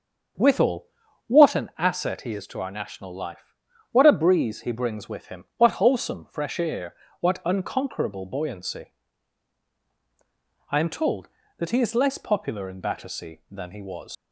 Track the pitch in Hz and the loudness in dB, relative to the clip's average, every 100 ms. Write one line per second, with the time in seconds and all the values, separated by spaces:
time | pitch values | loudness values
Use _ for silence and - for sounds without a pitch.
0 | _ _ _ - 262 277 120 87 _ _ | _ _ _ 2 2 4 2 0 _ _
1 | _ _ _ 262 285 156 113 - 175 - | _ _ _ 8 8 6 -6 -2 -2 0
2 | 123 95 123 104 - 113 95 101 104 - | -6 -4 -6 -6 -6 -8 -6 -6 -10 -10
3 | 98 92 87 82 _ _ _ _ _ 240 | -10 -6 -8 -10 _ _ _ _ _ 6
4 | 302 170 165 185 120 110 127 117 123 110 | 6 6 4 4 2 -2 -6 -2 -4 -4
5 | - 101 - 90 - _ 226 - 233 262 | -8 -10 -8 -14 -14 _ 2 4 2 2
6 | - 127 - - 147 - 170 110 87 _ | -4 -8 -10 -6 -6 -2 -2 -2 -8 _
7 | _ _ 175 185 - 196 185 254 277 - | _ _ -2 0 0 -2 0 -2 -2 -4
8 | 120 98 92 113 151 95 - 85 80 _ | -4 -4 -8 -6 -6 -6 -10 -12 -14 _
9 | _ _ _ _ _ _ _ _ _ _ | _ _ _ _ _ _ _ _ _ _
10 | _ _ _ _ _ _ _ 147 165 - | _ _ _ _ _ _ _ -2 -2 -2
11 | 320 101 - _ _ _ 165 247 247 233 | -2 -2 -10 _ _ _ -2 0 0 0
12 | 269 - - 202 - 107 95 95 104 98 | 0 -2 -2 -2 -2 -6 -6 -6 -6 -6
13 | 113 - 85 80 _ 98 90 104 98 87 | -8 -12 -12 -14 _ -12 -10 -10 -10 -10
14 | - - _ | -12 -18 _